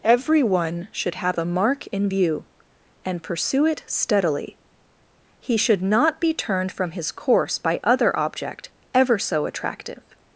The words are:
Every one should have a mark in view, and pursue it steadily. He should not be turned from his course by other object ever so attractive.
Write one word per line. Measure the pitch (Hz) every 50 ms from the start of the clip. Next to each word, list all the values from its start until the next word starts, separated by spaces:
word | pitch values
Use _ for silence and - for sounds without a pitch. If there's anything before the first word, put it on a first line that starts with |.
| -
Every | 214 240 240 269 - 311 311
one | 269 208 190 180 170 160 170 170 175 -
should | - - - 180 -
have | - - 180 180
a | - 165
mark | 175 175 180 196 240 277 277 -
in | - - 196 202
view, | 196 190 196 185 165 156 - - _ _ _ _ _ _ _ _ _ _ _ _
and | 185 180 170
pursue | - - 175 - - - - 269 302
it | 320 311 - -
steadily. | - - - - - 208 202 185 165 143 143 - - - _ _ _ _ _ _ _ _ _ _ _ _ _ _ _ _ _
He | - - 233
should | 214 - - 208 175
not | 185 190 208 226 269 320 - -
be | 339 320
turned | 320 - - - 196 185 185 190
from | - - 190 170
his | 160 190 156 -
course | - - - - 240 190 147 170 -
by | - - 214 180 -
other | - 214 254 254 247 185 -
object | 156 151 156 - - - - - - - - _ _ _ _
ever | - 254 262 254 233
so | 196 - - 175 156 147
attractive. | - - - - - - - - - - - _ _ - _ _ _ _